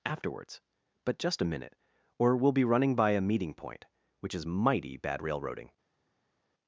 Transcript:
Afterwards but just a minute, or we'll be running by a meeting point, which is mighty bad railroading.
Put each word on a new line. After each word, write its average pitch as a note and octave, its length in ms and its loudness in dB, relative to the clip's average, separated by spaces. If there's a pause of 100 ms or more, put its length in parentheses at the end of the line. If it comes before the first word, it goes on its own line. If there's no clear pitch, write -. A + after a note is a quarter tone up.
Afterwards F2+ 560 -8 (440)
but B2 140 -2
just - 220 -4
a F#2 40 2
minute, D2+ 300 -4 (420)
or A#2+ 180 4
we'll B2+ 160 4
be C3 120 2
running B2 320 4
by A2 160 4
a G2+ 100 2
meeting F#2+ 320 0
point, - 320 -12 (340)
which G2 160 -6
is D#2+ 100 -4
mighty E2+ 540 0
bad C#2 260 -6
railroading. C2+ 500 -6 (960)